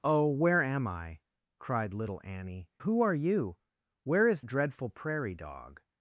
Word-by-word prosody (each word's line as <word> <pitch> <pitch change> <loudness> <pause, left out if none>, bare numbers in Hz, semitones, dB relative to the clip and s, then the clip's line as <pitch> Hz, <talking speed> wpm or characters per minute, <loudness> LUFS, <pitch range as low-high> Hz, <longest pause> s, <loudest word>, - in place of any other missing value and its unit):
"Oh, 150 +1 +4
where 170 +5 +5
am 135 -2 -1
I?" 85 -4 -9 0.4
cried 110 -5 -3
little 100 -3 -6
Annie, 95 -2 -11
"who 220 +6 +1
are 210 -7 +4
you? 160 - 0 0.5
Where 185 - +5
is 205 - +2
dreadful 135 -1 -2
prairie 150 - -5
dog? 85 - -15
135 Hz, 150 wpm, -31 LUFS, 95-160 Hz, 0.5 s, where